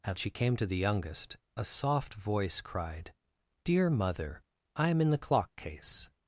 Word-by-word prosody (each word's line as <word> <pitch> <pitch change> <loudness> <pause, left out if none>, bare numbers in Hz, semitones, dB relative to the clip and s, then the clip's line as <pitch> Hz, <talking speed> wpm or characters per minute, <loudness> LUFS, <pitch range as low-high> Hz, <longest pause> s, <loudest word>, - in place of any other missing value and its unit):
At 95 -2 -4
she 100 +1 -2
came 120 +2 +1
to 110 - 0
the 95 -1 -2
youngest, 95 -4 -1 0.2
a - - -3
soft 140 -3 +3
voice 100 -3 -1
cried: 85 -3 -7 0.5
'Dear 175 0 +4
mother, 90 - -1 0.3
I 150 +2 +3
am 165 -1 +4
in 155 -1 +5
the 150 - +4
clock - - +1
case. 75 -3 -6
105 Hz, 170 wpm, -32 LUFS, 90-140 Hz, 0.5 s, in